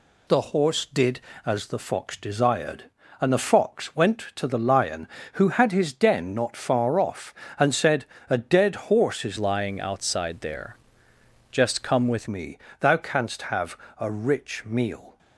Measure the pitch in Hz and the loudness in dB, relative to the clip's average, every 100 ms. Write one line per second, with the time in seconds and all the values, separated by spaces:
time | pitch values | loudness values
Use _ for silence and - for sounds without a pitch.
0 | _ _ _ 143 - 156 151 156 - 143 | _ _ _ 0 2 0 2 0 -4 0
1 | 127 127 - - - 104 - - - 98 | 0 0 -14 -8 -4 -4 -4 -10 -6 -6
2 | - - 104 101 123 98 73 - - _ | -6 -12 -8 2 2 2 -6 -12 -18 _
3 | _ - 135 127 - 220 - - - 151 | _ -4 0 2 4 4 4 -6 -10 2
4 | 180 226 - - 135 117 117 135 92 80 | 2 2 -10 -8 -4 -2 4 4 2 -6
5 | 80 - - - 196 - 247 185 165 - | -12 -16 -16 2 2 4 2 2 -2 2
6 | 220 123 87 104 117 - - 127 120 170 | 2 2 -4 -4 -6 -6 -2 0 2 0
7 | 165 - - - - - 143 123 160 151 | 0 -4 -18 -18 -18 0 2 4 2 2
8 | - - - 127 - 180 202 - - 220 | -4 -20 -2 -2 4 4 4 -2 0 2
9 | 156 - 110 98 101 101 101 98 95 98 | 2 -2 -8 -2 -2 0 -4 -6 -6 -6
10 | - 95 85 85 82 71 - - _ _ | -4 -4 -4 -6 -8 -10 -12 -18 _ _
11 | _ _ _ _ _ - 123 - - 131 | _ _ _ _ _ 0 0 0 0 0
12 | 123 113 - 98 76 - - - 139 160 | 2 -2 -4 -8 -10 -14 -20 0 2 2
13 | - 139 113 - - 101 87 - - - | 0 -2 -2 -8 -6 -4 -4 -10 -20 -8
14 | 110 104 117 147 - - 104 120 117 78 | -6 -4 -2 -2 -4 -12 -4 -2 -2 -6
15 | - _ _ | -16 _ _